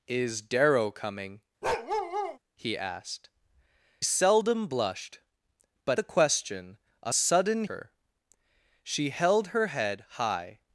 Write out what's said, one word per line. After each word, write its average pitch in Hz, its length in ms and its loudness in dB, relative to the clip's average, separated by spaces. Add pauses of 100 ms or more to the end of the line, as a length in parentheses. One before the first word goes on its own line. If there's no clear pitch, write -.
"Is 120 340 -2
Darrow 123 480 4
coming?" 101 520 -10 (1160)
he 107 220 -4
asked. 90 500 -10 (760)
Seldom 214 640 2
blushed, 117 540 -4 (680)
but 135 140 2
the 220 80 -2
question 101 760 0 (240)
a 117 100 -4
sudden 196 540 2
her. - 280 -12 (920)
She 143 280 -2
held 185 380 2
her 220 180 0
head 107 420 -4
high. 101 520 -4 (140)